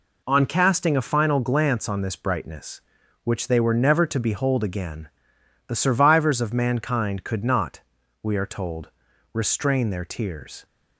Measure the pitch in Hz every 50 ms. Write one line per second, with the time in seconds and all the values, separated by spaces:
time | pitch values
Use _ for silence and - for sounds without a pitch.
0 | _ _ _ _ _ - 135 139 139 - - 180 180 190 180 - - 165 147 135
1 | - - - 147 156 151 147 135 117 120 131 147 156 147 127 110 - - 101 101
2 | 98 95 - - - 98 92 82 - - 82 71 - - - - _ _ _ _
3 | _ _ _ _ _ 117 117 - - - 123 120 113 117 113 117 127 143 151 160
4 | 170 160 - 139 117 117 104 - 135 135 131 120 107 98 92 104 92 82 76 78
5 | 78 - _ _ _ _ _ _ _ _ _ _ _ - 117 - - 139 120 113
6 | 143 147 156 160 151 156 135 120 120 107 117 123 120 123 123 117 - - 123 117
7 | 107 101 98 98 _ - 117 101 104 123 131 113 90 - - - _ _ _ _
8 | _ _ _ _ - 110 104 98 98 - - - 95 87 80 82 85 - _ _
9 | _ _ _ _ _ _ _ 113 107 - - - - 143 135 131 123 110 95 90
10 | 87 - - - 113 98 82 73 - - - - - _ _ _ _ _ _